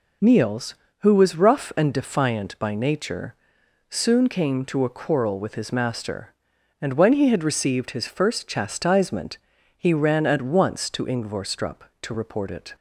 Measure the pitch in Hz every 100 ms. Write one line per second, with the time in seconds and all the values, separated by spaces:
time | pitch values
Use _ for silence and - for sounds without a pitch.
0 | _ _ 214 233 113 107 - - _ _
1 | 202 202 190 160 202 277 - - 151 131
2 | - - 131 110 98 - 107 104 120 151
3 | - 90 123 _ _ _ _ _ _ -
4 | - 240 254 180 147 131 131 139 123 -
5 | - 151 113 98 107 - 107 123 120 113
6 | - - - _ _ _ _ _ 143 131
7 | 196 285 277 220 156 - 139 127 123 123
8 | - - 196 - - - 101 - 170 196
9 | 180 101 - - _ _ _ _ 180 156
10 | 151 156 151 143 127 180 143 - - -
11 | - 127 107 101 98 - 92 - - _
12 | - 113 107 107 98 87 - -